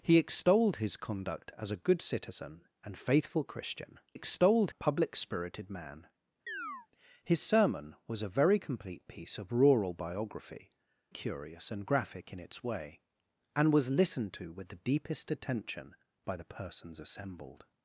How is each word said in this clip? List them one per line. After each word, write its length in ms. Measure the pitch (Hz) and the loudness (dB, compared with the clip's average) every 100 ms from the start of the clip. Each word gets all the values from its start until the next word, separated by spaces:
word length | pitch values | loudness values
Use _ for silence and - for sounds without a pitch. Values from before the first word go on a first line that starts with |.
He 160 | - 165 | 8 6
extolled 600 | - - - 208 226 - | 6 2 6 6 6 2
his 200 | 107 - | -2 -2
conduct 540 | - 101 92 78 - - | -4 -4 -4 -6 -10 -8
as 120 | 104 | -6
a 80 | 92 | -2
good 240 | - 180 | 2 2
citizen, 640 | - 110 - - 73 82 _ _ | 2 -4 -4 -8 -8 -14 _ _
and 140 | 107 95 | -14 -8
faithful 460 | - 143 - - | 2 2 4 -4
Christian, 560 | - 117 - - - - _ | -2 -8 -8 -10 -12 -16 _
extolled 600 | - - - 180 226 196 | -6 -4 4 6 6 2
a 80 | - | 2
public 400 | - 143 160 - | 0 2 0 -2
spirited 540 | - 95 87 - 98 | -4 -4 -4 -8 -10
man. 360 | 95 76 73 80 _ _ _ - 1077 1077 1047 906 _ - - | -10 -10 -14 -18 _ _ _ -10 -8 -8 -10 -16 _ -20 -20
His 180 | - 170 | -2 0
sermon 540 | - 220 190 82 76 - - | 4 4 4 0 -8 -16 -8
was 160 | 110 | -4
a 160 | 104 101 | -2 2
very 220 | 160 208 | 4 4
complete 480 | - 123 95 90 - | 0 -6 -6 -10 -12
piece 300 | - 85 - | -14 -8 -8
of 120 | 98 | -2
rural 440 | 120 139 127 95 | 6 8 6 2
biography, 760 | 85 87 92 110 78 - 78 - _ _ _ _ | -2 -4 -4 -6 -8 -12 -16 -18 _ _ _ _
curious 600 | - 117 73 78 82 - | -8 -6 -6 -8 -10 -8
and 160 | 107 101 | -8 2
graphic 460 | 139 104 92 - | 2 2 -12 -12
in 80 | 92 | -12
its 240 | 85 - | -10 -8
way, 360 | 123 104 76 82 _ _ _ _ _ | -4 -4 -6 -12 _ _ _ _ _
and 180 | - 156 | 2 4
was 180 | 151 127 | 4 4
listened 420 | 135 185 135 104 | 2 2 2 -4
to 180 | - 85 | -6 -10
with 160 | 85 92 | -10 -12
the 140 | 87 | -8
deepest 480 | - 147 - 156 - | -2 -2 0 -6 -4
attention 640 | 151 - 120 - - 69 - _ _ | -4 -2 -4 -4 -10 -12 -20 _ _
by 120 | - 92 | -6 -6
the 80 | |
persons 540 | 82 - 92 - 87 80 | -8 -10 -8 -8 -8 -10
assembled. 680 | 76 - 98 85 67 - - _ | -8 -6 -8 -10 -14 -16 -20 _